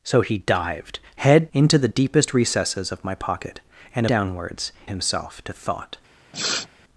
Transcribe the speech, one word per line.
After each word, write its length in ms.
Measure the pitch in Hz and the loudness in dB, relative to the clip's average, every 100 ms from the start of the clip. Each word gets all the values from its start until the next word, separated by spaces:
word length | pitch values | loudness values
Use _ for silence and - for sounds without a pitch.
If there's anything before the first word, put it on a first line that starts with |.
So 180 | - 127 | 2 2
he 180 | 101 107 | 2 -4
dived 600 | - 92 85 78 - - - - | 0 -2 -2 -8 -10 -18 -18 0
head 300 | 135 156 160 | 6 6 6
into 260 | 139 151 156 | 2 4 6
the 100 | 123 | 2
deepest 460 | 131 135 156 139 | 0 2 2 2
recesses 600 | 127 113 107 90 - 92 | 0 0 0 -2 -6 -8
of 120 | 92 | -8
my 120 | 95 95 | -8 -8
pocket 440 | - 90 98 - _ - - 127 | -6 -6 -8 -16 _ -20 -8 -2
and 100 | |
downwards 680 | 117 113 98 90 85 - - - - | 0 2 0 -4 -8 -8 -10 -10 -10
himself 520 | 95 - 90 - - | -6 -4 -6 -8 -14
to 80 | - | -14
thought. 440 | - - - - - _ _ _ - - - - _ _ | -10 -6 -6 -8 -20 _ _ _ -8 -6 -6 -8 _ _